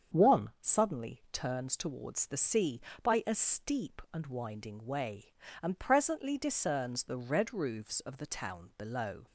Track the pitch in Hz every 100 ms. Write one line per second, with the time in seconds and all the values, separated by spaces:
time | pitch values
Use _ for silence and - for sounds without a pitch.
0 | _ 160 226 185 104 - - - 214 131
1 | 113 123 - - 131 127 127 - 160 127
2 | 117 - - - - 226 170 117 - -
3 | - 226 - 220 - - - 285 185 -
4 | - 160 147 127 117 107 107 104 113 143
5 | 120 101 - _ - - 170 190 - 277
6 | 285 320 269 285 294 - 175 143 123 120
7 | - 127 120 151 220 214 139 110 107 -
8 | - 131 147 - 104 87 87 - 107 123
9 | 107 90 120